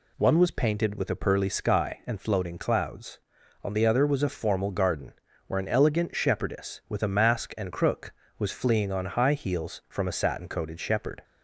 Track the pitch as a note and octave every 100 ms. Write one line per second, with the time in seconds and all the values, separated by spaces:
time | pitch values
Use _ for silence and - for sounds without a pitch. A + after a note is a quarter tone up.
0 | _ - A2+ D#3+ F3 - A#2 G#2+ G#2+ G#2
1 | F#2 - - G2 F#2+ - - F#2+ D2+ -
2 | - A#2 - G2 E2+ E2+ - A2 C#2+ A1+
3 | - - _ _ _ _ G2+ G#2 A2 A#2
4 | D3 C3+ C#3 - A2 F#2+ G2 F#2+ F#2+ D#2
5 | C2+ _ _ _ _ F#2+ F#2+ A#2+ D3+ D3+
6 | E3+ - C3+ A2 F2 - - - _ G#2+
7 | G2+ G2 A2+ A#2 - - F#2+ - D#3+ -
8 | - _ _ _ G#2 - B2 A2+ G2 F#2+
9 | F#2 - C3 D3 G2 F2 E2 - _ -
10 | F#2 - F#2+ - E2+ F2+ D#2+ E2 - G#2+
11 | - - _ _